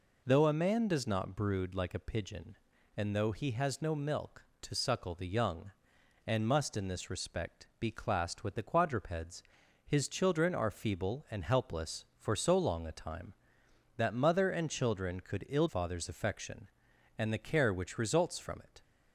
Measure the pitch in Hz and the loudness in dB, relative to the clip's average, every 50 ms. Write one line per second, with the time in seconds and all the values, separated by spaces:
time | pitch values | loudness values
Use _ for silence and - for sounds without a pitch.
0 | _ _ _ _ _ 117 131 143 156 156 147 156 165 190 214 233 226 208 175 143 | _ _ _ _ _ 4 6 6 6 6 4 2 2 2 2 2 2 2 2 2
1 | 120 110 101 95 92 - 92 - 107 101 98 95 92 92 95 95 90 87 - 101 | 2 2 2 0 0 -2 -2 0 0 2 2 2 0 0 0 -2 -2 0 -2 -6
2 | _ - - 113 101 - 110 - - 101 98 - _ _ _ _ _ _ _ - | _ -2 -2 -2 -2 -2 -8 -10 -10 -12 -16 -18 _ _ _ _ _ _ _ -2
3 | 104 104 101 104 107 110 104 - 147 143 113 117 139 139 127 - 160 156 160 147 | -2 0 2 2 2 2 0 0 -2 -2 0 0 -2 -2 -2 -2 -2 -2 0 0
4 | 143 147 147 113 - - - - - _ _ _ - - 95 - - - 123 - | 0 -2 -2 -2 -4 -8 -14 -20 -20 _ _ _ -10 -6 -4 -2 2 2 0 0
5 | - 92 85 85 92 90 92 113 120 98 82 85 92 101 - _ _ _ _ _ | 0 -6 -6 -4 -4 0 2 2 2 2 0 -4 -10 -14 -18 _ _ _ _ _
6 | _ _ _ _ _ - 113 110 110 110 135 151 135 - - 107 98 95 90 85 | _ _ _ _ _ 0 0 2 4 4 4 2 2 0 -4 -4 -2 -2 -4 -4
7 | - - 92 - - - - 85 85 - _ _ - _ _ _ 120 110 - - | -4 -6 -6 -6 -6 -6 -4 -6 -6 -6 _ _ -20 _ _ _ -2 -2 -2 -4
8 | - - 104 90 85 87 - - - 104 - 120 104 - - 165 175 165 120 101 | -2 0 2 2 0 -2 -4 -6 -6 -4 -4 -4 -6 2 2 2 4 4 0 -4
9 | - - 87 82 82 85 - - - - - - _ _ _ _ _ - 147 147 | -4 -4 -6 -6 -6 -8 -12 -16 -18 -20 -20 -20 _ _ _ _ _ 0 0 0
10 | 127 - - - 185 190 175 156 160 180 175 131 113 107 - - - 113 98 85 | 0 -2 -2 0 2 2 4 4 2 2 2 0 0 0 -2 -2 -2 -2 0 0
11 | 95 95 117 147 - - 117 104 82 82 127 131 - - - 80 80 - - - | -2 -4 -4 -4 -8 -8 -6 -6 0 2 2 2 2 0 -4 -4 -4 -6 -8 -12
12 | - _ _ _ - - 107 - - 170 180 190 170 113 85 82 82 80 - - | -12 _ _ _ -2 -2 0 2 4 4 4 4 4 2 0 0 -4 -6 -8 -8
13 | - - 78 82 90 98 - _ _ _ _ _ _ _ - _ _ _ _ - | -8 -8 -8 -8 -10 -14 -16 _ _ _ _ _ _ _ -20 _ _ _ _ 0
14 | 113 104 101 120 135 160 175 190 190 190 160 170 165 147 - - 139 117 107 92 | 0 0 2 4 4 4 4 4 2 2 0 -2 -2 -2 -2 0 0 0 2 0
15 | 92 90 87 92 - - - 98 - - 139 143 165 165 - 92 87 85 90 87 | -2 -2 -4 -4 -6 -6 -6 -6 -4 -2 0 2 2 2 2 -2 -2 0 -2 -4
16 | - - 85 - - 107 - - - - - - 101 - _ _ _ _ _ _ | -6 -8 -6 -2 -2 -2 -2 -2 -10 -12 -10 -12 -14 -18 _ _ _ _ _ _
17 | _ _ _ - 113 110 110 110 - - 156 160 135 110 95 90 90 - - - | _ _ _ -2 0 0 0 -2 -2 2 4 4 4 4 4 0 -2 -4 -2 -2
18 | 113 101 - 165 180 160 - - - - - 117 - - _ - - _ _ _ | 0 2 4 4 2 2 -2 -10 -8 -8 -10 -10 -12 -20 _ -20 -20 _ _ _
19 | _ _ | _ _